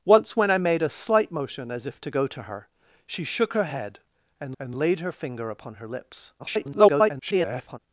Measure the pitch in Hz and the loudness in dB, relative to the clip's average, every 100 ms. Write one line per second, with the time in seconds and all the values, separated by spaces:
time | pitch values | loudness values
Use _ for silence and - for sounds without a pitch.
0 | - 208 - - 202 190 180 165 156 - | 8 6 6 0 2 2 2 0 -2 -4
1 | - 220 214 160 135 - 120 120 127 - | 2 2 2 -6 -8 -10 -8 -8 -8 -10
2 | 147 135 135 - 107 101 - _ _ _ | -6 -2 -4 -6 -12 -12 -14 _ _ _
3 | - - - - 226 220 165 139 104 98 | -12 -8 -6 -2 0 0 -2 -4 -8 -12
4 | _ _ _ _ 139 131 131 123 160 180 | _ _ _ _ -12 -10 -10 -2 -2 0
5 | 175 - 139 120 113 104 123 104 110 123 | -4 -8 -10 -8 -8 -10 -14 -14 -12 -12
6 | - - - _ - 220 143 139 208 147 | -12 -16 -16 _ -6 -6 -6 6 8 8
7 | 214 139 - 190 160 123 - 123 _ | 2 0 -2 0 0 -4 -10 -18 _